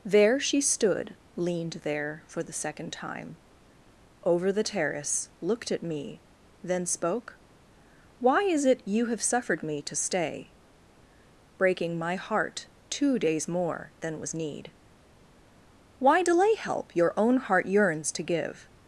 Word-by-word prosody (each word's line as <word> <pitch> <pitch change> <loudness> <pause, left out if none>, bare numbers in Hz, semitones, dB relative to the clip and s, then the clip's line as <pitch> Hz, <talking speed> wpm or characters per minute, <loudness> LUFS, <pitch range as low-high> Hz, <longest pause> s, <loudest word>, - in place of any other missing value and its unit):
There 210 +5 +6
she 280 0 +2
stood 280 - +2 0.2
leaned 175 -2 -4
there, 150 +1 -4
for 165 - -6
the 165 - -15
second 150 -1 -6
time, - - -10 0.9
Over 175 +3 +3
the 215 +2 0
terrace, 155 -8 -1
looked 220 +8 -2
at - - -2
me, 155 -4 -8 0.4
then 180 -1 -2
spoke: 175 +6 -2 0.8
"Why 260 +8 +5
is 330 -8 +2
it 255 -1 +4
you 220 +4 0
have 235 -3 -3
suffered 240 -9 +1
me 150 -2 -5
to - - -8
stay - - -2 1.0
"Breaking 180 -3 +1
my 170 +2 -2
heart 210 +2 -3 0.2
two 275 -5 +1
days 160 -5 0
more 175 -2 -4
than 160 -2 -6
was - - -5
need? 160 -3 -8 1.2
"Why 290 +7 +6
delay 365 +5 +5
help, - - -6
your 170 -1 +4
own 235 +6 +5
heart 190 -8 +2
yearns 185 -6 +3
to 180 - -4
give? 165 -1 -4
180 Hz, 140 wpm, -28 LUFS, 165-240 Hz, 1.2 s, There